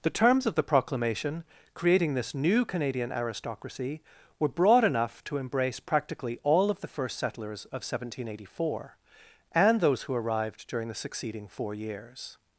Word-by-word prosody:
The 160 - +3
terms 245 +6 +5
of 225 - 0
the - - +3
proclamation 135 +2 0 0.3
creating 175 -4 +4
this 125 -2 -3
new 175 - +3
Canadian 135 - -2
aristocracy 120 +5 -5 0.4
were 150 - +3
broad 200 - +6
enough 115 - +1
to 145 - -3
embrace 130 -1 -2
practically 150 -7 -2
all 175 +8 +5
of 205 - -2
the - - -8
first 130 -4 -5
settlers 105 -2 -5
of 130 - -8
seventeen 120 0 -5
eighty 105 - -7
four, 160 - -4 0.6
and 225 +3 +6
those 130 -5 +3
who 135 - -4
arrived 110 -2 -2
during 115 -1 -4
the 110 - -7
succeeding 110 -3 -6
four 105 +3 -6
years. 110 +3 -9
130 Hz, 160 wpm, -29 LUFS, 115-160 Hz, 0.6 s, broad